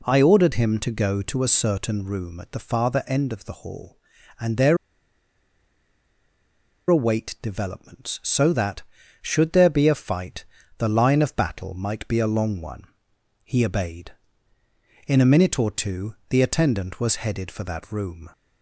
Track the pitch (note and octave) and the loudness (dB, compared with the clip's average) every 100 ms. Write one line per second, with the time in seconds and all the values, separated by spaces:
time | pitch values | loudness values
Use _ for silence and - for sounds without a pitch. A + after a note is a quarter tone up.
0 | - C3+ C#3+ G3+ F3 A2+ A2+ G#2+ - A2+ | 2 4 6 6 4 2 0 0 -4 -2
1 | G2+ G2+ G2 B2+ C3 - A2+ G2 - G#2 | -2 -2 -4 -4 -2 0 0 -2 -4 -6
2 | F#2+ G2+ F2 E2+ F2 - - A#2 B2 C3 | -4 -6 -8 -12 -12 -14 -4 -2 0 -2
3 | - C3+ C#3 A2 - - - F#2+ - _ | -2 -2 -2 -6 -12 -14 -12 -14 -16 _
4 | _ _ - - A2+ A2+ C3+ E3+ _ _ | _ _ -20 -8 -4 2 4 2 _ _
5 | _ _ _ _ _ _ _ _ _ _ | _ _ _ _ _ _ _ _ _ _
6 | _ _ _ _ _ _ _ _ - E3 | _ _ _ _ _ _ _ _ 2 2
7 | A#2 A2 - - A2+ G2 F#2+ F#2+ - - | 4 0 -4 -10 -8 -6 -6 -8 -18 -16
8 | - - - - D3 C#3 G2+ - - _ | -12 -10 -6 2 2 2 -2 -4 -18 _
9 | _ _ - - D#3+ F#3 F3+ C#3+ D3 D3 | _ _ -4 0 2 6 4 6 2 2
10 | - F2+ F#2 - - _ _ - A2+ A2 | -4 -6 -6 -14 -18 _ _ -6 0 4
11 | B2 D3 D3 - E2+ - F2+ F2+ G2+ A2 | 4 4 0 0 -4 -4 -10 -8 -6 -8
12 | - A#2 A2 A2 A2 F#2+ D#2+ C2 - _ | -2 0 0 0 -2 -4 -8 -14 -18 _
13 | _ _ _ _ _ B2 A2+ G2+ F2 E2 | _ _ _ _ _ 0 0 -2 -6 -10
14 | E2+ - _ _ _ _ _ _ _ _ | -18 -20 _ _ _ _ _ _ _ _
15 | - C3+ B2+ D3 F#3 - A2 - G2+ F#2 | 0 4 6 6 4 2 -2 -4 -6 -6
16 | G#2 - _ B2+ B2+ - D#3+ G2+ F#2 - | -8 -12 _ 0 2 2 2 0 -4 -4
17 | A#2 - A2+ F#2 F#2 - F#2 E2 - G#2 | -4 -2 -4 -6 -8 -10 -8 -10 -8 -8
18 | G2 E2+ E2 _ _ _ | -8 -10 -18 _ _ _